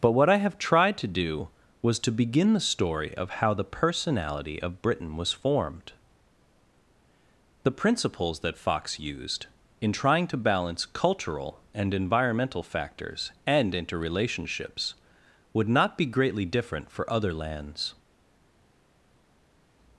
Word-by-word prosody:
But 120 - +7
what 135 +7 +6
I 200 - +9
have 205 0 0
tried 185 +5 +5
to - - -3
do 85 -5 -2 0.3
was 115 -1 +3
to 125 - +1
begin 125 - +4
the 215 - +4
story 80 - 0
of - - -6
how 110 -1 +4
the 100 -1 -5
personality 95 - -1
of 90 +1 -6
Britain 85 -9 -2
was 85 +2 +1
formed. 135 -2 -1 1.7
The 135 - +4
principles 130 - 0
that - - -3
Fox - - -2
used, 75 -2 -5 0.3
in 105 -1 +1
trying 155 - +4
to - - -4
balance 90 -7 +1
cultural - - -2
and 100 -2 -1
environmental 115 +6 +1
factors - - -6
and 90 - +4
interrelationships 90 +5 -3 0.6
would 110 0 +1
not 195 - +4
be 175 - +3
greatly 125 -6 +1
different 120 +6 -3
for - - -5
other 105 -6 0
lands. 80 -2 -6
110 Hz, 130 wpm, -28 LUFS, 85-135 Hz, 1.7 s, I